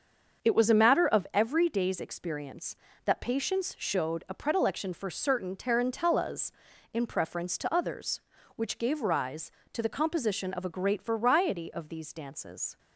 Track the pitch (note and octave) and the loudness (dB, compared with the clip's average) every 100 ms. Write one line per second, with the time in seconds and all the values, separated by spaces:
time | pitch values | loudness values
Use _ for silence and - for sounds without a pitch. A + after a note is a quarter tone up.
0 | _ _ _ _ A#3 G#3+ G#3 G#3+ A3+ C#4 | _ _ _ _ 2 4 6 6 6 6
1 | F4 G#3 - - A3+ D4+ F4 G3+ F#3 F#3 | 4 2 2 0 2 2 2 2 -2 -2
2 | - - F3 D3 C#3+ - - - _ _ | -8 -8 -6 -6 -6 -10 -12 -14 _ _
3 | - - - C4+ - F#4+ - - - G3 | -2 0 0 -2 0 -2 -2 -8 -2 0
4 | D#3+ E3 - F#3+ D4 F4+ A#3 - F#3+ F3 | 0 -4 -6 -4 0 2 2 0 -6 -4
5 | F#3+ - - B3+ F#3 F#3+ - A#3+ B3 - | -6 -4 0 0 0 -6 0 0 0 0
6 | F4 A#3 D3 C#3+ - _ - - _ A#3 | 2 2 0 -6 -8 _ -20 -20 _ -4
7 | A#3+ - D#3+ E3+ F3+ - - F4 G3+ - | -2 -2 -2 -4 -6 -4 0 0 0 -6
8 | - - _ _ - - A3 - A#3 D4+ | -8 -10 _ _ -20 -6 -6 -2 -2 0
9 | G#3+ D3+ C3 D3+ - _ _ - A3 - | 0 0 -2 -8 -12 _ _ -4 -4 0
10 | D#4 E4 A#3 - F#3 F#3+ F3+ F3+ G3 - | 0 2 0 -2 -4 -4 -4 0 0 0
11 | - A3+ A#3 D#4 F#4 F3 E3 F3 D3+ E3 | -2 0 4 4 2 -2 -4 -8 -6 -8
12 | D#3 - C#3 - F#2 F#2+ - - _ | -8 -10 -10 -10 -12 -10 -10 -10 _